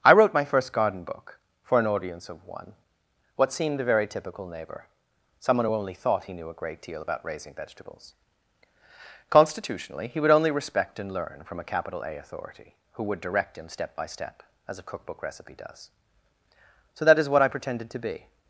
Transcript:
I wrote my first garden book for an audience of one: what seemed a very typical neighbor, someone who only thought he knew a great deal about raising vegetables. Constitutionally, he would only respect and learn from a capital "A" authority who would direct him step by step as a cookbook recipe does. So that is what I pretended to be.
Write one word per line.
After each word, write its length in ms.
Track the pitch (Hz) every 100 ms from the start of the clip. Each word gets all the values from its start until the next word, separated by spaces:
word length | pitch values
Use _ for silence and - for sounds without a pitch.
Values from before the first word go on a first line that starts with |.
I 100 | -
wrote 200 | 170 214
my 120 | 151
first 280 | 139 135 -
garden 300 | 117 107 95
book 340 | 85 - - - _ _
for 160 | - 123
an 60 |
audience 420 | 110 101 90 87 -
of 160 | 85
one: 280 | 92 - - - _ _ _ _ _
what 180 | - 135
seemed 260 | - 156 139
a 120 | 120
very 160 | 110 104
typical 400 | 104 95 87 90
neighbor, 400 | 82 80 - - _ _ _ _ _
someone 280 | - 123
who 100 | 110
only 180 | 110 98
thought 380 | 90 131 98 -
he 60 |
knew 160 | 87 82
a 100 | 82
great 220 | 82 80
deal 180 | - 78
about 240 | 78 78
raising 300 | 82 76 73
vegetables. 580 | 71 73 - - - - _ _ _ _ _ _ _ _ - - - _
Constitutionally, 760 | 156 156 - - 101 - 69 113
he 120 | 160
would 100 | 151
only 220 | 156 160
respect 480 | 143 - 104 92 -
and 120 | 98
learn 300 | 95 80 71
from 160 | - 87
a 120 | 82
capital 320 | 90 - 90
"A" 120 | - 73
authority 580 | - - - - - _ _
who 120 | -
would 140 | 104 95
direct 380 | 90 98 95 -
him 120 | 80
step 260 | - 85
by 100 | -
step 380 | 80 - - - _ _ -
as 100 | 95
a 60 |
cookbook 400 | - - - 82
recipe 320 | 73 - -
does. 340 | 65 - - - _ _ _ _ _ _ _ _ _ _
So 100 | -
that 140 | 156 156
is 100 | 143
what 140 | 139
I 80 | 135
pretended 420 | 135 139 120 113
to 80 | 123
be. 260 | 113 82 _ _